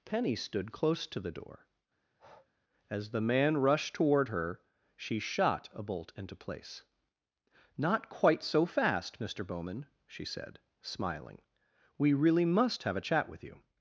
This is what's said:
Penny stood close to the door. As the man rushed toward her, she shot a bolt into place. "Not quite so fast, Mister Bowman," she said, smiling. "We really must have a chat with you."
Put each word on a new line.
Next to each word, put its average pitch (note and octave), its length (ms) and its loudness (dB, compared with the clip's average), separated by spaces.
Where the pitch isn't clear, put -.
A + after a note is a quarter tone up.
Penny G#3+ 300 0
stood G#2 360 -4
close D#3+ 360 -2
to - 120 -8
the F2+ 120 -6
door. - 360 -14
As G#2 200 -6
the A2+ 100 -2
man C3+ 360 4
rushed C#3 380 2
toward C#3+ 340 2
her, F2 320 -4
she - 220 -4
shot D3+ 540 0
a G#2+ 120 -10
bolt F#2 320 -6
into G2 180 -10
place. - 480 -12
"Not E3+ 320 -2
quite - 340 4
so D#3+ 240 2
fast, F3 560 0
Mister G#2+ 240 -6
Bowman," F#2 420 -6
she - 180 -12
said, - 360 -10
smiling. D2 640 -6
"We D3 160 6
really E3 320 6
must G#3 380 2
have F#2+ 120 0
a F#2+ 120 -4
chat D3+ 200 2
with - 160 -14
you." - 180 -16